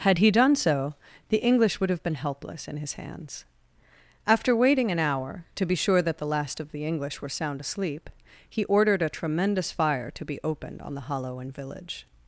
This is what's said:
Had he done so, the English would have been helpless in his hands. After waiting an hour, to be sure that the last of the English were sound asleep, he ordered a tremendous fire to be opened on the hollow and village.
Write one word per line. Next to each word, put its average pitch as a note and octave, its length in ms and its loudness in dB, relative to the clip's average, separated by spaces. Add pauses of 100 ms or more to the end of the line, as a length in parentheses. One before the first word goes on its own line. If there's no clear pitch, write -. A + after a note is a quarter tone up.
Had F#3+ 160 4
he G#3 140 6
done B3+ 240 6
so, D3 400 0 (340)
the A3 80 2
English A#3+ 420 4
would F#3 120 0
have F3 100 -2
been D#3+ 140 -2
helpless C#3+ 520 -6
in D3 100 -8
his D3 160 -8
hands. - 520 -12 (800)
After A3+ 300 4
waiting B3 340 4
an F3 80 0
hour, C#3+ 480 -2 (120)
to G3 80 0
be E3+ 100 0
sure F#3 260 4
that D#3+ 180 -2
the D3+ 60 -6
last D3 360 -2
of D3 100 -10
the D3+ 140 -6
English D3 360 -4
were C#3+ 60 -8
sound C#3+ 320 -4
asleep, D#3 500 -6 (380)
he - 180 -2
ordered G3+ 360 4
a D#3+ 80 2
tremendous F3 640 0
fire C#3+ 380 0
to - 120 -10
be D3 180 -6
opened - 400 -6
on C#3 140 -8
the C#3 60 -6
hollow B2+ 400 -6
and C3 120 -10
village. C#3 540 -12 (200)